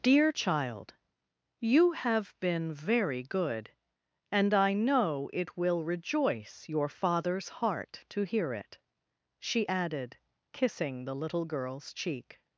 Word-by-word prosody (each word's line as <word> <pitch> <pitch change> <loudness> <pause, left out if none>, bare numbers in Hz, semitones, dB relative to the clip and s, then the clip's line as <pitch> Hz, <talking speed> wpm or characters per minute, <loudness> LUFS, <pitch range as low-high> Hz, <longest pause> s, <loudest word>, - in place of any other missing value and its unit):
Dear 290 +5 +8
child, 130 - -2 0.6
you 295 +10 +7
have 225 - 0
been 165 -3 -1
very 155 - +1
good, 130 - -2 0.6
and 200 0 +4
I 195 -1 +5
know 205 - +2
it 180 -1 -4
will 175 -1 +1
rejoice 170 - -1
your 150 -2 0
father's 180 +2 0
heart 220 -6 -3
to 205 - -1
hear 195 - 0
it," 105 -4 -9 0.6
she 225 -4 0
added, 160 -9 -2 0.4
kissing 145 - -1
the 135 +1 -6
little 160 +3 -2
girl's 135 -3 -6
cheek. 150 -9 -6
175 Hz, 125 wpm, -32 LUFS, 145-210 Hz, 0.6 s, Dear